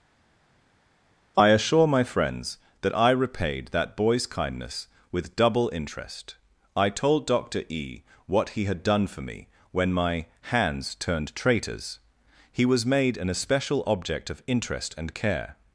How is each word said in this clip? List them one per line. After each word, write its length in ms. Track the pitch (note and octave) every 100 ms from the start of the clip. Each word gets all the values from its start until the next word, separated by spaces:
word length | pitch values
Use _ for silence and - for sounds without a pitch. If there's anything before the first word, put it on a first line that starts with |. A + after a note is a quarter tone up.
| _ _ _ _ _ _ _ _ _ _ _ _ _ -
I 120 | G#2+
assure 360 | A2 - D#3+ D#3+
my 160 | C3+
friends 540 | B2 G2 C#2+ B1 - - _ _
that 160 | F#2+ F#2+
I 140 | A#2+
repaid 580 | C3 B2+ - E2 C2+ B1
that 260 | E2+ D#2
boy's 320 | - G#2+ B2 -
kindness 640 | - D2+ B1 A#1 - - _ _
with 240 | F2 - -
double 320 | A#2 A2+ A#2+
interest; 680 | E2 D2 - - - - - _ _ _
I 140 | - G2+
told 380 | G3+ C#3 D3+ B2+
Doctor 380 | A#2+ - G2+ -
E 360 | D#2+ C2+ A1+ _ - -
what 300 | F#2+ - -
he 80 |
had 180 | G2+ F#2
done 240 | G#2 G#2 G2
for 140 | -
me 280 | B1+ G#1 - _ _
when 220 | F2+ F#2
my 360 | F2+ F2 E2+ D#2+ _
"hands" 500 | - A#2+ F#2 C#2 -
turned 420 | - - E2 D2+ -
traitors. 640 | B2+ A#2 - A1 - - _ _ _ _ _
He 140 | -
was 220 | B2 B2+ A#2
made 320 | C#3 C3 A2+
an 100 | F#2
especial 560 | F2+ - C#3 - C3+ -
object 440 | G#2 E2+ D#2 -
of 120 | D#2 -
interest 480 | B2 - C2+ - -
and 160 | D#2+
care. 460 | - A2 D#2+ G#1+ - _